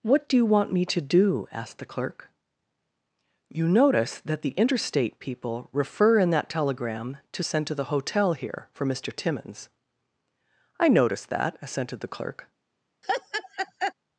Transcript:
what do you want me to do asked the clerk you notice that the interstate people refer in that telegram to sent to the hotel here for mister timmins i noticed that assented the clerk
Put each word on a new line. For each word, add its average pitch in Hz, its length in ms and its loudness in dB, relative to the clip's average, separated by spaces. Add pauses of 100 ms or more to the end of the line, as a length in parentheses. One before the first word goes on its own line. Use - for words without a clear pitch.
what 269 240 2
do - 80 2
you 240 120 4
want 208 260 2
me 180 100 2
to 175 180 -2
do 170 500 2
asked 110 260 -10
the - 80 -10
clerk - 460 -8 (1160)
you 160 180 -2
notice 202 580 4
that 156 160 -4
the 131 160 -4
interstate 208 640 0
people 123 520 -8
refer 208 460 4
in 180 140 4
that 160 180 0
telegram 127 680 -4 (160)
to 165 100 -6
sent 156 260 -2
to 156 60 -4
the 139 180 -4
hotel 175 400 0
here - 400 -8
for - 140 -4
mister 131 260 -4
timmins - 560 -6 (1120)
i 349 80 4
noticed 147 400 2
that - 320 -4
assented 127 400 -8
the - 80 -8
clerk - 400 -10 (1700)